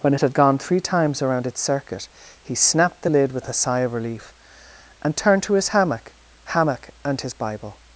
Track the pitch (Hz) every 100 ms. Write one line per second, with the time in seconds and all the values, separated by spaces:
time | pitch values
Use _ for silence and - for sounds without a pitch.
0 | 147 143 139 139 139 135 - 180 - 180
1 | 151 135 131 127 123 - - 139 - 90
2 | - - - - - 123 - 160 170 -
3 | 170 147 135 131 - - 143 127 127 120
4 | 113 110 - - - - - - - -
5 | 151 - 214 196 - 196 - 214 185 117
6 | - - - - - 170 156 123 - -
7 | 143 135 135 - 110 107 104 - -